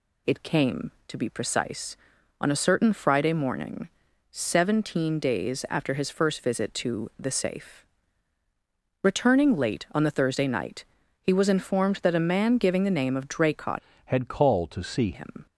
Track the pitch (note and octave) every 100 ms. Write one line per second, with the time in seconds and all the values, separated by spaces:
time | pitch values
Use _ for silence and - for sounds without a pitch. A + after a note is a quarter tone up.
0 | _ _ - C#3 - D#3+ C3 E2 - _
1 | - - A#2+ - - - - - - -
2 | _ _ _ _ D3 C#3+ - F#3 A3+ G3+
3 | - C#3 D#3+ E3 C3 C#2+ D2+ - - _
4 | _ _ _ - - E3+ F3+ A3 G#3 E3+
5 | D#3+ D#3 C#3 G#2+ G2+ C3+ - C#3+ - C#3
6 | C#3 - D#3 - B2+ A#2 G#2+ - B2 G#2+
7 | A2 - C3+ - - - - - _ _
8 | _ _ _ _ _ _ _ _ _ _
9 | G3 - A#3+ C4 D4 F3 A#2 G2+ - D3+
10 | D3+ - C3 C3 C#3 A2 B1 - - _
11 | _ _ - F#3+ G3 F#3+ - F#3+ F#3+ G3
12 | F3+ E3+ E3 F#3 A3 B3 F#3 F#3 G3 E3+
13 | C3 C3 C3+ - D#3+ D3+ - - _ _
14 | - C3 B2 - C#3+ G2 E2+ - F2 -
15 | G#2+ - - - -